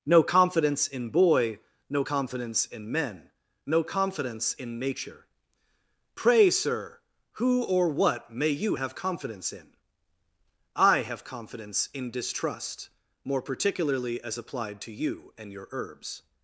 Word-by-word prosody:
No 165 +2 +8
confidence 170 -5 +4
in 125 -3 -6
boy, 150 - +4 0.3
no 140 -1 +1
confidence 125 -6 -1
in 110 -1 -11
men, 120 - -3 0.3
no 160 +3 +3
confidence 150 - -1
in 120 -3 -8
nature. 135 +1 -5 0.9
Pray, 450 -6 +7
sir, 420 +5 -1 0.3
who 250 0 +2
or 185 -4 +2
what 160 -4 +1
may 145 +7 0
you 155 +9 0
have 130 -1 -3
confidence 115 - -4
in?" - - -17 1.0
"I - - +6
have - - -7
confidence 110 -4 -4
in 125 -3 -5
distrust; 125 0 -4 0.4
more 135 0 -1
particularly 135 -5 -1
as 115 -1 -4
applied 115 -4 -7
to 115 - -10
you - - -5
and 105 -2 -12
your 95 0 -12
herbs." - - -8
135 Hz, 130 wpm, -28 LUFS, 115-170 Hz, 1.0 s, No